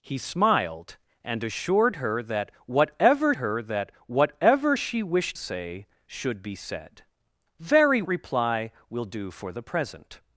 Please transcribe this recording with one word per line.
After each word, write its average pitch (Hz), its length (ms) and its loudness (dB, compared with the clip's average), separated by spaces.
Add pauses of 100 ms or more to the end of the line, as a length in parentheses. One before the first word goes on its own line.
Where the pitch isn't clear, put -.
He 139 160 -8
smiled, 120 800 0 (260)
and 113 200 -4
assured 190 540 0
her 120 260 -2
that 107 280 -4 (140)
whatever 240 720 4
her 113 260 -2
that 104 280 -4 (140)
whatever 240 720 4
she 233 260 -4
wished 175 360 -2
say 90 520 -8 (200)
should 110 360 -6
be 101 120 -6
said. - 480 -12 (560)
"Very 269 480 4
reply 117 680 0 (180)
will 117 160 -4
do 98 260 -6
for 92 200 -8
the 113 100 -8
present. - 580 -8 (160)